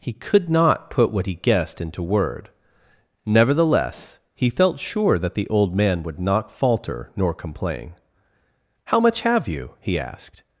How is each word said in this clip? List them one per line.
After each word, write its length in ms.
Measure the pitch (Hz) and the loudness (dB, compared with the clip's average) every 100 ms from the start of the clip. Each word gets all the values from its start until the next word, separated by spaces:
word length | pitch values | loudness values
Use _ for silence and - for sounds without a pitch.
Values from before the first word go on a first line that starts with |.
He 120 | - | -10
could 360 | - - 208 170 | -10 2 2 4
not 400 | 165 165 101 - | 2 4 2 -2
put 220 | - 117 | 0 2
what 160 | 107 92 | 2 -4
he 80 | |
guessed 440 | 87 - 98 78 - | -2 2 2 0 -6
into 220 | 82 85 | -8 -6
word. 480 | 85 104 78 - - _ _ _ _ _ _ _ | -2 0 0 -4 -14 _ _ _ _ _ _ _
Nevertheless, 960 | - 110 117 143 165 117 64 - - - _ | 2 4 6 4 4 2 0 -8 -16 -20 _
he 160 | _ 123 | _ -2
felt 300 | - 185 139 | 2 0 0
sure 400 | - 208 208 92 | -6 0 2 2
that 160 | 90 | 0
the 120 | - - | -4 0
old 280 | 107 101 | 2 2
man 260 | 95 104 87 | 2 2 0
would 180 | 80 78 | -4 -4
not 320 | 92 101 107 | 0 0 -2
falter 600 | - 131 113 - 60 - | -4 0 0 -4 -10 -10
nor 200 | - 92 | -2 -2
complain. 580 | 80 82 73 90 64 65 82 _ _ _ _ _ _ _ _ | -2 -10 -6 -6 -6 -10 -18 _ _ _ _ _ _ _ _
"How 140 | - 226 | -2 2
much 220 | 233 226 | 2 2
have 260 | 233 233 127 | 0 0 -2
you?" 280 | 73 64 - | -6 -8 -10
he 200 | - 85 | -4 -4
asked. 420 | 62 - - - _ _ | -4 -12 -20 -20 _ _